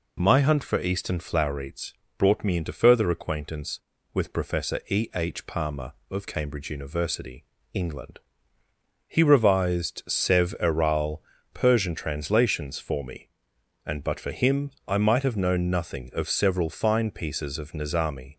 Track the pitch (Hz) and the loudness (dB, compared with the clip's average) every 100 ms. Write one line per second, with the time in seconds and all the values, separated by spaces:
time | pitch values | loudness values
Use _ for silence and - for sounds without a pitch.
0 | _ - 90 131 139 151 - 95 92 92 | _ 0 4 6 6 2 0 -2 0 -2
1 | - 92 - 82 73 71 67 - - _ | -2 -4 0 0 0 -2 -8 -10 -16 _
2 | _ _ 98 104 107 87 80 - 120 120 | _ _ 2 4 0 0 -2 4 4 6
3 | 95 82 - 78 73 76 73 - _ _ | 2 -2 -4 -6 -6 -8 -8 -12 _ _
4 | _ 98 85 - 76 80 - 67 - 101 | _ -4 -2 -4 -2 -4 -2 -6 -2 -2
5 | 113 90 85 - - 87 78 71 64 - | -2 -4 -4 -6 -8 -4 -4 -4 -8 -12
6 | _ 98 - 85 73 71 - 71 69 85 | _ -8 -6 -6 -4 -6 -8 -8 -4 -2
7 | 85 - 65 64 _ _ _ 104 87 71 | -2 -4 -10 -14 _ _ _ -4 -4 -4
8 | - - _ _ _ _ _ _ _ _ | -12 -18 _ _ _ _ _ _ _ _
9 | _ - 156 139 107 95 90 87 85 - | _ 2 6 8 8 4 2 0 -2 -10
10 | - - - 90 90 - 87 78 78 78 | -8 -6 2 4 4 0 0 2 2 2
11 | 76 76 _ _ _ - 127 120 92 80 | 0 -6 _ _ _ 0 4 4 0 -4
12 | 80 76 76 110 123 - 71 - - 76 | -4 -4 2 2 2 0 -6 -10 -4 -4
13 | 64 - _ _ _ _ _ _ - 76 | -4 -12 _ _ _ _ _ _ -8 -4
14 | 76 73 73 71 127 139 143 _ - 101 | -4 -4 -6 0 0 0 -4 _ -4 0
15 | 107 123 131 107 92 92 90 90 82 69 | 2 2 0 0 0 2 2 0 -2 -10
16 | 62 82 78 - 98 90 82 - 110 110 | -6 -6 -4 0 0 0 -4 0 0 0
17 | 110 - 78 - 73 73 76 76 73 82 | -2 -4 -6 -4 -6 -6 -8 -6 -2 0
18 | 78 69 65 | -2 -4 -12